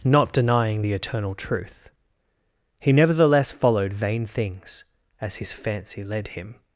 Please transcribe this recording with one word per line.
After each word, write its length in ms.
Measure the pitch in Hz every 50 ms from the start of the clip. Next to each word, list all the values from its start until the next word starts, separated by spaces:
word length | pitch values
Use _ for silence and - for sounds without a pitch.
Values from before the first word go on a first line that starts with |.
| -
Not 300 | 131 135 147 135 - -
denying 480 | 139 120 117 120 120 113 110 107 107
the 140 | 107 104 101
eternal 420 | 95 - - - 113 101 98 95
truth, 560 | - - - 127 95 - - - _ - - _ _ _ _ _ _ _ _ _ _ _ _ _ _ _ _ _ _
he 140 | - 143 135
nevertheless 580 | 143 160 165 165 160 165 147 143 143 131 -
followed 400 | - - - 123 113 101 98 98
vain 340 | 101 104 110 101 110 117 113
things 600 | 104 - - 110 98 90 95 - - - - - _ _ _ _ _ _ _
as 140 | 110 98 -
his 160 | - 104 -
fancy 500 | - - - 113 104 101 90 - - 104
led 260 | 98 98 107 107 101 -
him. 280 | - 85 90 107 117 _ _ _ _